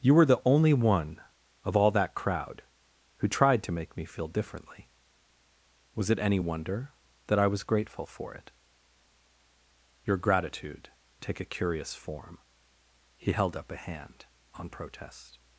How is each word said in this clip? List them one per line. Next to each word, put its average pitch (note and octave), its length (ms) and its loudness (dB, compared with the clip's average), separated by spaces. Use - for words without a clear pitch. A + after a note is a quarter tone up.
You C3+ 120 6
were D#3+ 100 8
the C3 200 4
only D3+ 280 6
one G2+ 480 2
of F#2+ 140 0
all G#2 140 6
that G2 240 0
crowd - 480 -6
who - 100 -2
tried C3 360 4
to - 80 -8
make E2 240 -6
me E2 80 -8
feel D#2+ 240 -8
differently. - 640 -10
Was G2+ 160 -2
it A2 80 4
any G2+ 220 0
wonder F2 560 -6
that G2+ 100 2
I G2+ 100 4
was G2+ 160 -2
grateful G#2+ 420 -4
for - 280 -14
it?" - 180 -20
"Your G2 100 2
gratitude E2+ 760 -4
take - 220 -8
a - 40 -6
curious - 500 -6
form." D#2+ 440 -14
He F#2 160 -2
held F2+ 240 -2
up - 140 -12
a - 40 -10
hand - 500 -14
on F2 160 -12
protest. - 680 -16